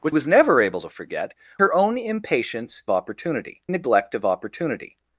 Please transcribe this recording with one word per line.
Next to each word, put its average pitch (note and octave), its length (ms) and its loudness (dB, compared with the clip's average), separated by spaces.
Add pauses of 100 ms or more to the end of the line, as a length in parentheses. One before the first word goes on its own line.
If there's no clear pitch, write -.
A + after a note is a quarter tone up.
What D#3 140 -2
was D3+ 180 0
never F#3+ 340 6
able F#2 200 0
to E2 80 -14
forget E2 440 -8 (240)
her G3 160 4
own G3+ 240 2
impatience G3 920 -4
opportunity G#2+ 800 -4
neglect B2+ 440 2
of G#2+ 100 -4
opportunity. G#2 720 -4 (220)